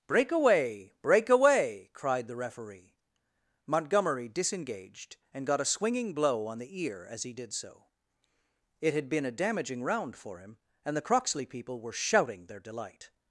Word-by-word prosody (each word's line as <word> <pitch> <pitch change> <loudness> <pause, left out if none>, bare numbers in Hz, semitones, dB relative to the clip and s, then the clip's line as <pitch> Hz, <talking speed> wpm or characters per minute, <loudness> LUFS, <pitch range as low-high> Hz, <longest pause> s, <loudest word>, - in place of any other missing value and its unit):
"Break 270 - +3
away! 110 - +3
Break 220 +3 +5
away!" 285 - +5
cried 130 -4 -2
the 125 - -10
referee. 110 -6 -11 0.7
Montgomery 155 -5 +1
disengaged, 125 - -5 0.2
and 135 0 -9
got 140 -1 +2
a - - -3
swinging 225 - 0
blow 145 -8 +1
on 115 0 -8
the 150 +11 -10
ear - - -6
as 115 -1 -7
he 125 - -11
did 120 -1 -12
so. - - -8 1.0
It 160 -1 +2
had 150 -3 -3
been 155 -1 0
a 125 - -3
damaging 130 - -3
round - - -2
for - - -14
him, 105 +5 -20 0.3
and 150 0 -3
the - - -1
Croxley 225 - +1
people 125 -1 -11
were 115 0 -11
shouting 90 -3 +2
their 100 - -14
delight. 110 -3 -13
130 Hz, 165 wpm, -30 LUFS, 115-185 Hz, 1.0 s, Break